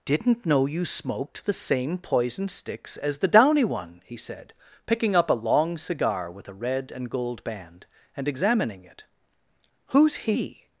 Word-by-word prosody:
"Didn't 230 - -1
know 140 -3 +2
you 160 +6 -5
smoked 135 -4 0
the 205 - -1
same 145 +1 +6
poison 150 +3 -1
sticks 185 - +1
as 145 0 -1
the 190 - 0
'Downy 260 +7 +5
One,'" 85 - -8
he 120 - -15
said, - - -3 0.3
picking 225 -3 -1
up 170 -2 +2
a - - +2
long 155 +9 -1
cigar 140 - -1
with 100 +2 -17
a 95 - -16
red 130 +4 -6
and 125 -1 -9
gold 120 -4 -7
band, 90 -6 -12 0.3
and 140 0 -7
examining 145 - -1
it. 90 - -22 0.9
"Who's 295 +2 +3
he?" 215 -2 -5
145 Hz, 165 wpm, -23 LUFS, 120-195 Hz, 0.9 s, same